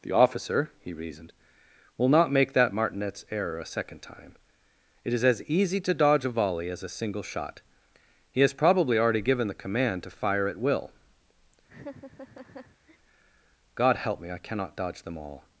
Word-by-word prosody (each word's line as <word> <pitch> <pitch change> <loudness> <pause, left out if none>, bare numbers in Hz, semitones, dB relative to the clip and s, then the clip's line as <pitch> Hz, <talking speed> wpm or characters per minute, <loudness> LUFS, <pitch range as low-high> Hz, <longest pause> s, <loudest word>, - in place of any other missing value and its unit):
"The - - -8
officer," - - +3
he 90 - -10
reasoned, 80 0 -11 0.6
"will 125 +2 +2
not 160 +2 +6
make 135 -1 +3
that 125 -4 +4
martinet's 105 -2 -3
error 100 -6 -4
a 80 - -9
second - - -8
time. - - -18 0.7
It 120 - -3
is 120 0 0
as 125 -3 +4
easy 190 +4 +1
to 180 0 +1
dodge 150 -3 +4
a - - +1
volley 95 -7 -1
as 90 +1 -8
a 95 - -8
single 105 +1 -6
shot. - - -8 0.7
He 130 - +1
has 140 0 +6
probably 160 -5 +4
already 115 -1 +3
given 125 0 +1
the 100 - -5
command 100 -2 -2
to - - -11
fire 100 0 -1
at - - -5
will. 140 +4 -1 2.8
God - - +4
help - - -4
me, 85 +1 -11
I 90 - -8
cannot 100 +1 -7
dodge 90 -2 -6
them 85 -1 -11
all!" 75 -2 -14
110 Hz, 170 wpm, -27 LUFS, 90-135 Hz, 2.8 s, not